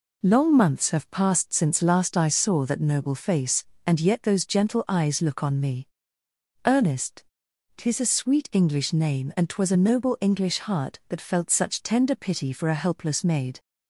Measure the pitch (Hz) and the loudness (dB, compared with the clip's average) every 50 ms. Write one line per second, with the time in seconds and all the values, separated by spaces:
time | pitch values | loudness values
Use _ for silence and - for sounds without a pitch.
0 | _ _ _ _ - 180 214 254 302 330 302 262 214 160 135 - - - - 156 | _ _ _ _ 2 4 4 4 4 6 6 6 6 4 2 0 -2 -2 -2 -4
1 | - _ - 185 196 190 185 - - _ - - 175 147 147 - 175 170 175 180 | -4 _ -4 0 0 2 2 0 -2 _ -2 0 0 0 0 0 2 2 2 2
2 | 180 - - 180 160 156 - - - 220 185 151 135 127 139 156 156 151 147 143 | 0 0 0 0 0 0 0 0 0 0 0 0 0 -2 -2 -2 0 0 0 0
3 | 131 143 135 - - - 180 147 131 127 - - - - - - _ 175 170 151 | -2 -4 -6 -4 -2 -2 -2 -2 -2 -2 -4 -4 -6 -10 -20 -8 _ -2 0 2
4 | 160 185 226 240 - - 202 185 - - - 196 208 214 - 233 - - 196 175 | 2 0 0 0 0 -2 0 0 -2 -2 0 0 0 0 -2 -4 -4 -2 -2 0
5 | 156 147 147 - 170 156 139 - 151 143 139 139 139 139 127 127 135 _ _ _ | 0 0 0 0 -2 -2 -2 -2 -2 -2 -2 -2 -2 -2 -4 -6 -8 _ _ _
6 | _ _ _ _ _ _ _ _ _ _ _ _ _ 247 262 277 240 160 131 127 | _ _ _ _ _ _ _ _ _ _ _ _ _ 2 2 4 2 2 0 -2
7 | - - _ - _ _ _ _ _ _ _ _ _ _ _ - - 247 226 - | -6 -10 _ -18 _ _ _ _ _ _ _ _ _ _ _ -4 -2 -2 -2 0
8 | - - - - - 254 277 302 - - - 196 180 156 147 143 139 - - 160 | 0 0 -2 -2 0 2 0 0 0 0 2 2 2 4 2 0 -2 0 0 0
9 | 160 156 139 135 131 143 - - 175 - - - 190 175 190 180 185 214 240 254 | 2 0 0 -2 -4 -4 -2 -2 -2 -2 0 -2 0 2 4 4 4 4 2 2
10 | 226 254 247 - 196 196 202 190 190 185 - - - - 202 156 135 - - - | 0 -2 -2 0 0 0 2 2 0 -2 -2 -4 -4 -2 -2 -2 -2 -4 -8 -14
11 | _ _ 185 165 - - 185 175 170 - - - 185 - - - _ - 220 240 | _ _ -10 -10 -6 -2 -2 -2 0 0 0 -2 0 -2 -4 -10 _ -2 0 0
12 | 262 254 269 _ - 190 170 - - 131 131 - 170 160 160 147 - 180 160 - | 2 0 0 _ -2 -4 -4 -2 -4 -6 -4 -2 -2 -2 -2 0 -2 -2 -4 -2
13 | - 160 143 - - 175 160 143 131 127 135 - _ _ _ _ _ | -4 -4 -4 0 0 0 0 0 -2 -4 -8 -12 _ _ _ _ _